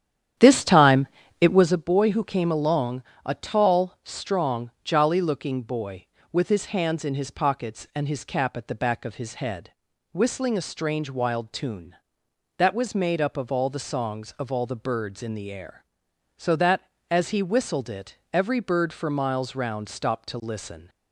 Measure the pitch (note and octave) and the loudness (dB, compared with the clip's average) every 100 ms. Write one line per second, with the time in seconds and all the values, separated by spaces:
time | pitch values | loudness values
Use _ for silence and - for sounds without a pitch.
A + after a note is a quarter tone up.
0 | _ _ _ _ - - - E3+ C#3+ C3+ | _ _ _ _ 8 8 6 8 10 8
1 | C#3 _ _ _ E3+ F#3 F3 F3 D#3+ F#3 | 2 _ _ _ 4 6 6 2 2 2
2 | A3 G#3 - F#3+ E3+ D#3 D3 E3 A#2+ B2+ | 2 0 -2 -2 0 0 0 0 0 -6
3 | - _ - C#3+ - G#3+ G#3 F3+ F#3 _ | -12 _ -8 -8 -2 2 4 4 0 _
4 | - - - G3 D3 A#2+ A#2+ _ - D#3+ | -16 -14 -4 -2 0 -2 -6 _ 0 2
5 | D3+ F3+ E3+ C#3+ C#3+ C3 A2+ B2 G2+ F#2+ | 4 2 0 -4 -4 -6 -4 -6 -6 -10
6 | _ _ _ E3+ F3 G#3 - G3+ E3 D#3+ | _ _ _ -2 2 0 0 -2 -2 -2
7 | D3+ C3+ C3+ - D3 C3+ A#2 - - D3 | -4 -4 -6 -2 -2 -2 -8 -12 -10 -6
8 | D3 C#3+ - E3+ C3 B2 - A#2 B2 A#2 | -4 -6 -4 -2 -2 -4 -10 -4 -2 -2
9 | A#2 - A2+ - C3 F#2 - _ _ _ | -6 -10 -12 -8 -8 -8 -14 _ _ _
10 | _ E3 B3+ - C4 G#3+ - - D3+ D3+ | _ -2 -2 0 -4 -4 -6 -6 -4 -2
11 | C#3+ C3 A#2+ A#2 A2+ - C#3 G2+ D#2+ - | -4 -2 -2 -2 -6 -8 -8 -8 -14 -20
12 | _ _ _ _ _ - F3+ G3 B3 G3+ | _ _ _ _ _ 0 0 0 -4 -2
13 | F3 E3+ D3 - B2 B2+ C3 C#3 - C#3 | -2 0 -2 -4 -4 -2 -2 -4 -6 -4
14 | A2+ G#2+ G#2+ - C3 B2+ A#2+ A#2 B2+ A#2 | -4 -6 -12 -12 -6 -4 -4 -6 -4 -4
15 | G#2+ G2 A#2 A2 G2+ G2 E2 - _ _ | -6 -8 -8 -8 -8 -10 -14 -18 _ _
16 | _ _ _ _ - D#3+ F3 F#3 _ _ | _ _ _ _ -2 2 2 0 _ _
17 | _ F3 E3+ G#3 F3+ A#3+ - D3 A#2+ G2 | _ 0 0 -2 0 -2 0 -6 -6 -10
18 | - _ _ E3+ G3 B3+ - F3 E3+ - | -12 _ _ -2 0 -4 0 0 0 -4
19 | D#3 C#3+ C3+ C3 B2+ C3 A#2+ G#2+ G#2 - | -4 -2 -2 -2 -4 -6 -4 -6 -8 -6
20 | C3 A2+ - B2 A2+ G#2+ - E2 F2 _ | -4 -4 -6 -10 -8 -8 -10 -16 -18 _
21 | _ | _